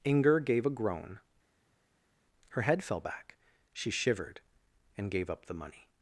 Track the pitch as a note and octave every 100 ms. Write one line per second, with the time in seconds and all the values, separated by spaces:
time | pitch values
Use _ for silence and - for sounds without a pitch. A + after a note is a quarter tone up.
0 | C#3 C#3+ C#3+ D#3+ C3+ A#2+ C3 C3 G#2+ E2+
1 | - F#2 _ _ _ _ _ _ _ _
2 | _ _ _ _ _ - A2+ F3 - F2
3 | E2 - - _ _ _ _ - A2+ -
4 | - G2+ D2+ - _ _ _ _ _ -
5 | G2+ F#2+ F2 D#2+ - F2 D2+ - _ _